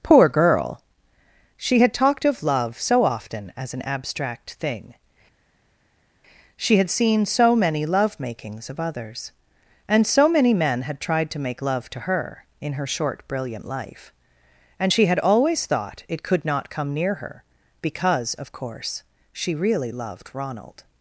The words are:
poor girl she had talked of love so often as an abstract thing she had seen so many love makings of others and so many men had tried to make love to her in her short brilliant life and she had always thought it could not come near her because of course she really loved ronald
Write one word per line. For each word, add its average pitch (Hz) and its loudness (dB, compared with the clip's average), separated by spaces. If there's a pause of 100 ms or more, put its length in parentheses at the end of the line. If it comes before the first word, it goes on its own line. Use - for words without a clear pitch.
poor 220 8
girl 127 2 (760)
she - 2
had 240 6
talked 277 0
of 285 0
love 127 0
so 240 2
often 110 -4
as 127 -10
an 131 -8
abstract 131 -8
thing 127 -8 (1600)
she 214 4
had 190 2
seen 220 2
so 233 4
many 160 0
love 196 0
makings 117 -10
of 143 -10
others 127 -8 (560)
and 214 4
so 285 4
many 277 4
men 143 0
had 143 -8
tried 160 -2
to 156 -8
make 131 -4
love 131 -2
to 127 -10
her - -4 (160)
in 147 -4
her 139 -4
short - -4
brilliant 131 -6
life - -10 (640)
and 185 0
she 220 4
had 175 2
always 254 2
thought 110 -4
it 160 -6
could 180 0
not 143 -4
come 143 -6
near 170 -2
her - -14 (360)
because 151 -2
of - -10
course - -10 (300)
she - -4
really 151 0
loved 113 -10
ronald 131 -10 (180)